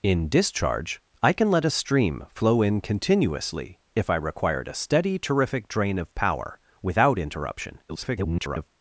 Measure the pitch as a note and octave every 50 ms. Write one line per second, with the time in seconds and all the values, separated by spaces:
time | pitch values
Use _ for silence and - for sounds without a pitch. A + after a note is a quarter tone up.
0 | - G2 F#2 E2+ E2 D2+ - E3 G3+ - - - - C2+ A1+ A1+ E2 - - -
1 | _ _ _ _ - C3 F#3 - A3 G#3 F#3+ E3 D3+ D#3+ - - - - C#3 C#3
2 | A#2+ E2+ C#2+ B1+ C2 - _ - A2 A2 A#2 A#2+ G#2+ G2+ G#2+ G#2 - - G#2 G2+
3 | - - G3 G3+ D3+ F2+ D2 - - - - D2+ B1+ - F#2 _ _ _ _ A2+
4 | - - F2 E2 D2 D#2 - - - F2 D#2 C2 B1 B1 - - - - D3 D#3
5 | F3 G3 F#3+ F#3 - - C#3 C#3 C3+ - - B2+ A2 _ - A2 G2+ G2+ F#2+ F#2
6 | E2 _ _ - G#2 G2 D#2+ B1+ - - - _ _ _ _ _ - F#2 E2+ G#2+
7 | A#2+ C#3+ B2+ G2 D#2+ D2+ - D#2 D2 A1+ - - - - - - _ - D#2 -
8 | - - B2+ F#2+ F#2+ D#2 E2+ F2 - C#2+ C#2 D#2 D2+ _ _ _